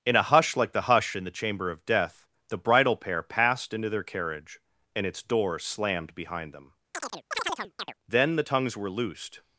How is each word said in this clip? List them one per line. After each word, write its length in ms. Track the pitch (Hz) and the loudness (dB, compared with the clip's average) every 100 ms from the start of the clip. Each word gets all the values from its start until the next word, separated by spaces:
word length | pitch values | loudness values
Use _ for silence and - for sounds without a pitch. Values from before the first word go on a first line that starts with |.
In 120 | - | 4
a 80 | 120 | 2
hush 340 | 95 151 160 135 | 6 6 6 0
like 140 | 113 | 0
the 100 | 107 | 0
hush 340 | 110 120 - | 4 4 4
in 100 | 101 | -6
the 120 | 90 - | -8 -6
chamber 320 | 110 98 92 | -4 -2 -4
of 160 | 80 | -6
death 400 | - 110 85 - _ _ _ | 0 2 2 -6 _ _ _
the 80 | 101 | -4
bridal 400 | 113 123 135 104 | 4 6 6 0
pair 240 | 101 85 | -2 -4
passed 500 | - - 117 127 - | -2 2 2 0 -4
into 160 | 110 110 | -6 -4
their 160 | 107 | -4
carriage 560 | - 98 82 78 78 - _ _ _ | -6 -6 -6 -6 -12 -20 _ _ _
and 100 | 107 | -6
its 160 | 98 - | -4 -6
door 380 | - 117 98 80 | -2 0 0 -2
slammed 560 | - - 104 90 78 | -6 -4 -2 -2 -6
behind 380 | 85 82 85 78 | -12 -10 -8 -10
them. 200 | 71 69 _ _ 330 262 160 _ 494 392 - 196 - - - - | -14 -20 _ _ -12 -12 -12 _ -8 -6 -6 -10 -12 -16 -18 0
Then 280 | 117 147 160 | 2 2 0
the 60 | |
tongues 360 | 147 135 127 107 | 0 0 0 -4
were 140 | 101 | -6
loosed 500 | 92 113 76 - - _ | -4 -6 -6 -16 -18 _